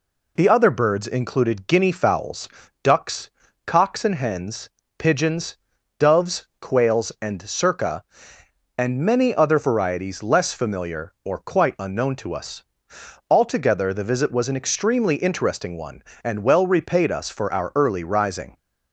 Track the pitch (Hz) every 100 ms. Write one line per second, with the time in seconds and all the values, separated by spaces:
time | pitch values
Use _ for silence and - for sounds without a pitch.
0 | _ _ _ - 180 233 226 123 113 101
1 | 104 127 117 135 117 104 - 175 185 170
2 | 117 85 78 - - - - _ - 147
3 | - - - _ _ _ - 170 190 -
4 | 214 160 123 92 92 - - _ _ _
5 | 160 139 160 165 - - _ _ _ _
6 | 147 160 180 - _ _ - 127 117 113
7 | 110 - 107 98 104 - 180 175 90 80
8 | _ _ - - _ _ _ - 123 127
9 | 175 247 254 - 151 151 139 113 92 90
10 | 95 92 104 160 175 - 117 95 87 80
11 | 80 _ 98 92 - 185 156 - 98 98
12 | 135 135 92 76 - - _ _ _ -
13 | - - _ 180 233 233 131 95 95 98
14 | 101 123 143 123 120 135 - - 208 247
15 | 214 147 180 180 117 - 95 85 76 65
16 | - - 117 107 104 165 185 180 - 175
17 | 156 78 - - 104 95 90 143 139 92
18 | 82 104 104 92 64 - _ _ _